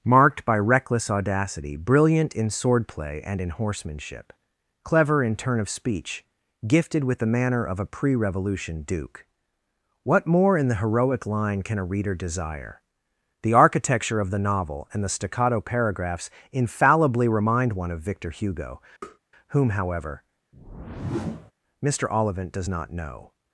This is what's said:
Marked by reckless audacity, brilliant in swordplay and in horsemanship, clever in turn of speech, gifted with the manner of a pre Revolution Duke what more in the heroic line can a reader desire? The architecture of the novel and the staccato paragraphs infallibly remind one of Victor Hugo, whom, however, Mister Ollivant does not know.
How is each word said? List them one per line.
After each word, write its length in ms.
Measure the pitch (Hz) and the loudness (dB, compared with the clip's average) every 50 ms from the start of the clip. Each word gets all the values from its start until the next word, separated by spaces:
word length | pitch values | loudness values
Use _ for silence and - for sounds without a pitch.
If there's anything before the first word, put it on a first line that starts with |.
| _ | _
Marked 420 | 113 123 131 139 147 - - - | 6 8 8 8 6 4 0 0
by 120 | - 113 | 0 2
reckless 540 | 104 101 110 127 131 - - 123 113 - - | 2 4 4 4 4 4 0 -2 -2 0 0
audacity, 640 | 104 101 95 101 98 98 98 98 - 82 71 73 73 | 0 0 0 0 0 -2 -2 -4 -6 -10 -8 -8 -8
brilliant 600 | 76 82 113 127 147 156 160 160 160 156 139 - | -6 2 4 6 6 6 6 4 2 2 0 -2
in 140 | 113 110 110 | -2 -2 -2
swordplay 720 | - - - 127 123 120 110 - - - 76 73 73 78 | -2 -2 0 2 2 2 0 -4 -8 -10 -8 -8 -8 -8
and 180 | - 90 101 92 | -6 -6 -4 -4
in 100 | 92 87 | -4 -6
horsemanship, 840 | 80 - 113 104 101 - - 82 76 73 - - 65 57 - _ - _ _ _ _ _ _ _ _ _ _ | -4 -4 -4 -4 -4 -6 -8 -10 -10 -10 -12 -12 -14 -16 -16 _ -20 _ _ _ _ _ _ _ _ _ _
clever 400 | - 165 160 156 143 151 147 127 | 2 4 4 4 6 4 2 2
in 120 | 113 110 | 2 -2
turn 240 | - - 131 123 113 | -2 -2 -2 0 0
of 100 | 101 - | -2 -2
speech, 560 | - - _ 127 107 85 - - - - _ _ _ _ _ _ _ _ - | -6 -6 _ -2 -2 -2 -4 -8 -12 -12 _ _ _ _ _ _ _ _ 0
gifted 380 | 107 139 165 165 - - 160 139 | 2 2 2 2 2 -2 -2 0
with 180 | 127 123 - | 0 0 0
the 80 | 120 | 0
manner 380 | 110 117 120 127 127 123 120 113 | 0 2 2 2 2 0 0 -2
of 160 | - 92 95 | -2 -4 -4
a 40 | 98 | -6
pre 300 | - - - - 139 135 | -6 -6 -2 0 0 2
Revolution 680 | 120 107 98 87 95 92 101 98 90 - - 82 80 | 2 0 0 0 -2 -2 -2 -2 -4 -4 -8 -8 -8
Duke 420 | 76 - 92 80 67 - _ - - _ _ _ _ _ _ _ _ _ _ _ _ _ _ _ _ | -4 -4 -4 -4 -4 -8 _ -20 -20 _ _ _ _ _ _ _ _ _ _ _ _ _ _ _ _
what 200 | 120 156 196 - | 0 0 2 2
more 300 | 156 165 175 190 196 190 | 2 4 4 4 4 4
in 120 | 160 139 123 | 4 2 2
the 80 | 117 | 0
heroic 500 | 90 113 110 107 120 123 135 131 113 - | 0 0 0 2 2 2 2 0 -2 -4
line 340 | 107 107 107 107 104 101 98 | -4 -4 -2 -2 -2 -2 -4
can 160 | 90 - 113 | -4 -4 -4
a 80 | 101 92 | -4 -2
reader 300 | 87 98 101 98 101 95 | -2 -2 -2 -2 -2 -4
desire? 680 | 82 92 87 80 92 80 78 78 71 62 53 - _ _ _ _ _ _ _ _ _ _ _ _ _ | -4 -6 -6 -6 -6 -6 -6 -8 -10 -12 -14 -18 _ _ _ _ _ _ _ _ _ _ _ _ _
The 100 | - 110 | -2 4
architecture 680 | 113 120 147 160 - 165 - - 135 110 - - 117 107 | 6 8 6 6 4 0 0 0 -2 -2 0 -2 -2 -2
of 100 | 101 92 | -2 0
the 80 | 104 101 | 0 0
novel 500 | 101 101 101 98 90 73 73 69 - _ - | 0 0 0 0 -2 -4 -6 -12 -12 _ -6
and 100 | 104 101 | -4 -4
the 60 | 95 | -4
staccato 500 | - - - 95 - - 123 123 120 107 | -4 -4 -6 -6 -2 0 0 2 2 0
paragraphs 720 | - - 123 120 120 107 90 - 90 87 87 85 - - _ - _ _ - | -2 -2 -2 0 0 0 -2 -2 -4 -6 -6 -8 -10 -16 _ -20 _ _ -2
infallibly 720 | 131 123 107 - - 147 135 151 160 160 143 113 120 123 | -2 -2 -2 2 4 6 6 6 6 4 2 2 2 2
remind 460 | 117 110 107 104 110 113 123 127 120 104 | 2 2 2 2 2 2 2 0 0 -2
one 180 | 92 87 87 | -4 -4 -6
of 120 | 87 80 78 | -6 -6 -6
Victor 280 | 101 95 _ - 85 | -6 -8 _ -8 -10
Hugo, 500 | 76 - 107 101 90 80 73 60 64 - _ - - _ - - - _ _ _ _ _ _ _ | -8 -6 -6 -4 -4 -6 -8 -10 -12 -18 _ -20 -18 _ -18 -18 -18 _ _ _ _ _ _ _
whom, 200 | - 143 139 120 | 0 2 2 2
however, 540 | 98 104 92 90 87 85 73 76 69 - _ _ _ _ _ _ _ - - - - - - - - - - - - - - - - - - - _ _ _ _ _ _ | 0 0 -2 -2 -4 -4 -6 -8 -12 -12 _ _ _ _ _ _ _ -20 -20 -18 -18 -16 -14 -14 -12 -10 -8 -6 -6 -4 -6 -6 -10 -10 -16 -20 _ _ _ _ _ _
Mister 260 | - 143 139 - - | -4 -4 -2 -2 -4
Ollivant 460 | - 98 110 110 104 90 92 95 82 | -2 0 0 0 0 0 -4 -6 -6
does 160 | - 98 87 | -6 -6 -4
not 240 | 101 92 85 78 - | -2 -4 -4 -4 -6
know. 440 | 73 87 80 73 60 55 50 - _ _ _ _ | -8 -8 -8 -8 -12 -14 -18 -20 _ _ _ _